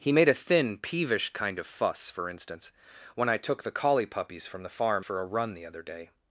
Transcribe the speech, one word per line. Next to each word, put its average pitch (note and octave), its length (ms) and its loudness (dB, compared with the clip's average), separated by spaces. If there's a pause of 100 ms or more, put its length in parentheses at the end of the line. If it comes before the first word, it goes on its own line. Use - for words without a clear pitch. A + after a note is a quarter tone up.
He C#3 100 2
made D#3 160 8
a C#3 60 6
thin, B2 460 2
peevish C#3 520 -2
kind G2 280 -4
of E2 80 -8
fuss, - 420 -4
for F2+ 180 -6
instance, F2 440 -12 (420)
when A#2+ 160 0
I A2 80 2
took - 240 -2
the G#2 100 -4
collie C#3 360 2
puppies F2+ 400 -6
from F#2 160 -12
the F2+ 60 -10
farm G#2 360 0
for F#2+ 180 -4
a F#2+ 40 -2
run A2 280 -2
the E2+ 140 -12
other E2 160 -12
day." E2 260 -12 (220)